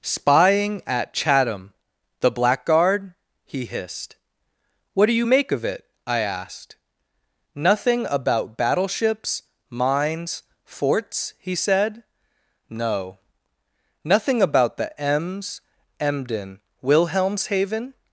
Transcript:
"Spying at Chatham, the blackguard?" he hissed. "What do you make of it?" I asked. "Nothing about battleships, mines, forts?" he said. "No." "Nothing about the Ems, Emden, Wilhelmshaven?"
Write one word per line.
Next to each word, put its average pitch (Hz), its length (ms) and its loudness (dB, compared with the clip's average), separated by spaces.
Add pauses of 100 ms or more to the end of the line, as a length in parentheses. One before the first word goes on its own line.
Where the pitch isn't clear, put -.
"Spying 202 840 2
at 123 260 -4
Chatham, 120 600 0 (480)
the 127 100 4
blackguard?" 165 800 2 (320)
he 131 200 -6
hissed. 95 500 -10 (760)
"What 196 120 4
do 233 80 0
you 233 140 0
make 269 260 2
of 113 140 -2
it?" 95 200 -4 (220)
I 120 120 0
asked. 95 580 -6 (800)
"Nothing 208 520 0
about 120 500 -2
battleships, 190 880 -2 (260)
mines, 143 760 -2 (220)
forts?" - 760 -2
he 185 160 -6
said. 208 480 -2 (680)
"No." 104 500 -4 (840)
"Nothing 220 360 2
about 135 360 2
the - 240 -6
Ems, 165 600 -4 (380)
Emden, 120 640 -4 (200)
Wilhelmshaven?" 190 1120 0 (180)